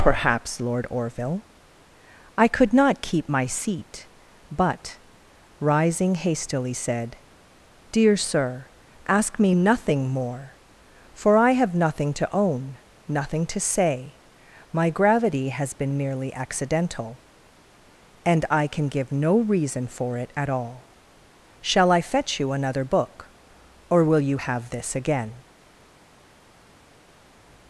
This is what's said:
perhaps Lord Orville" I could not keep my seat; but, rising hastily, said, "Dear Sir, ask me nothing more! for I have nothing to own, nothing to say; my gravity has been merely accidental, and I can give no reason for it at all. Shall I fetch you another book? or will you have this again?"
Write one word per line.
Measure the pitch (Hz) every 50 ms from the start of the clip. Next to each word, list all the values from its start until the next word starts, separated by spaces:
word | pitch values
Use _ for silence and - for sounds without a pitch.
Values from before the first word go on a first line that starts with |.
perhaps | - 143 135 - - 139 117 117 - - - -
Lord | 120 120 120 123 120 -
Orville" | - 123 117 117 - - 120 131 165 202 - _ _ - - - _ _ - _ _ - - - - - - - _
I | - 220
could | 233 - - 262 208 240
not | 269 277 277 - - -
keep | - - 160 - -
my | 147 131 127
seat; | 123 - - - 220 196 156 - - - - - - - - - - - - - -
but, | 147 - 185 170 - - - - - - - - - - - - - - - _ - -
rising | 143 151 147 151 160 170 165 - 185 185 190
hastily, | 165 - 180 156 - - - - 135 127 127 123
said, | - - - 120 120 117 117 - - - - - - _ _ _ - - - - - - -
"Dear | - 226 220 214 208
Sir, | 190 - - - 156 135 123 127 131 135 - - - - - - - -
ask | - 190 208 214 - - -
me | 208 190
nothing | 180 175 180 202 233 247 - - 151 139 135
more! | 127 135 135 127 120 123 127 139 135 - - _ _ _ _ - - - - - - -
for | - - 214 208
I | 220 233 254 262
have | 254 262 196 170
nothing | 175 170 156 - - 143 147 143
to | - 165 -
own, | - 190 208 185 143 123 135 135 131 - _ _ _ _ _
nothing | - 147 139 135 - - 156 170
to | - - 208
say; | - - - - 185 160 135 127 127 147 - - _ - _ _ - - - - - _
my | - 160 165 170
gravity | 156 - 196 208 220 233 233 - 151 135 131
has | 135 123 127 143 135 -
been | - 139 135 139
merely | 143 139 135 135 131 131 131
accidental, | - 127 127 - - - 143 131 160 160 175 175 - - 117 113 143 - _ _ _ _ _ _ _ _ _ _ _ _ _ - _ _ _ _ - - -
and | 175 170 160 147 -
I | 151 156 151
can | 147 - - 151 139
give | - 139 131 -
no | 143 139 147 160 190 233
reason | 233 214 208 180 151 135 - 127 127
for | 120 - - 127 123 123
it | 120 123 - -
at | 147 143
all. | 139 135 127 120 117 123 127 - _ _ _ _ _ _ _ _ _ _ _ _ _ _ -
Shall | - - - 196 180 180
I | 180 175
fetch | 165 - - 277 285 - -
you | - 143 135
another | 135 139 139 131 131 135 131
book? | 131 190 180 123 - - - - - _ _ - _ - - - - - - - -
or | 175 175 165
will | 156 160 156
you | 143 139 139
have | 131 - - 127 120 117 120
this | - 120 - - -
again?" | 135 127 - 147 131 113 110 120 120 - - _ _ _ _ _ _ - _ _ _ _ _ _ _ _ _ _ _ _ _ _ - _ - - - - _ - _ _ _ - - - _ _ - _ - - - _